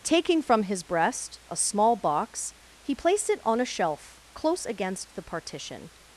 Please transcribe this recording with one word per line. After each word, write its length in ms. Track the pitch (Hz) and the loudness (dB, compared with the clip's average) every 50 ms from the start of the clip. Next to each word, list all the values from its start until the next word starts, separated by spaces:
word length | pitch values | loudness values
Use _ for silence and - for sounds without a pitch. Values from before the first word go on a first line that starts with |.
| - | 2
Taking 380 | - 302 339 339 - 339 320 | 4 2 4 4 4 2 2
from 220 | - - 240 220 208 | 4 4 4 4 4
his 200 | 185 208 185 | -2 -4 -6
breast 580 | 170 - 180 165 165 214 262 - - - - - - - | -4 -2 2 2 2 2 0 -4 -10 -12 -14 -18 -14 -10
a 80 | - | -4
small 380 | - - - - 202 208 233 240 | -2 -2 0 2 4 4 4 4
box, 580 | 202 - 165 147 156 202 - - - - - - - - - - - | 2 2 0 2 0 -2 -2 -6 -10 -10 -10 -10 -14 -20 -20 -20 -12
he 140 | - - 269 | -6 -4 -4
placed 360 | - - 339 392 415 - - | 0 2 2 2 2 2 0
it 100 | 427 - - | -2 0 2
on 160 | 220 226 233 | 0 2 2
a 60 | 254 | 0
shelf 540 | - - - 185 160 151 - - - - - - - - | -2 0 -2 0 -2 -2 -4 -10 -20 -20 -20 -20 -20 -12
close 320 | - - 311 349 - - | -2 0 0 0 0 -2
against 480 | - 233 - 196 185 190 - - - - | -8 -6 -4 -4 -4 -4 -6 -10 -10 -12
the 80 | 196 175 | -12 -10
partition. 680 | - - 165 - - - 143 - - 131 104 170 165 - - - - - | -8 -10 -8 -8 -10 -12 -12 -12 -12 -12 -14 -14 -18 -20 -20 -20 -20 -20